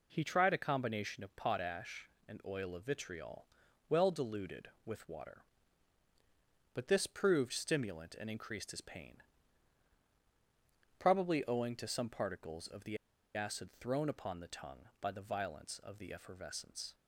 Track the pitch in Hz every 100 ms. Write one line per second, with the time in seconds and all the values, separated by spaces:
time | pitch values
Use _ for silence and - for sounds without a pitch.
0 | _ - 156 180 190 165 - 135 123 107
1 | 101 - 101 - 120 101 87 87 - -
2 | - _ - 107 - 98 95 90 113 139
3 | - 85 62 - - _ _ _ _ 156
4 | 190 156 120 107 92 73 - _ - 107
5 | - 78 60 - - _ _ _ _ _
6 | _ _ _ _ _ _ _ - - 190
7 | - - 202 160 123 - - 156 110 82
8 | 82 - 110 110 - 104 - - - 92
9 | 64 - - _ _ _ _ _ _ _
10 | _ _ _ _ _ _ _ _ _ _
11 | 180 196 175 156 123 120 120 120 110 -
12 | 117 - 101 90 82 80 - 104 110 104
13 | _ _ _ 104 104 - 92 - 117 135
14 | 151 - 101 90 85 - 69 65 - _
15 | 101 98 101 101 95 73 - - - 101
16 | 92 85 - 92 82 - - - - -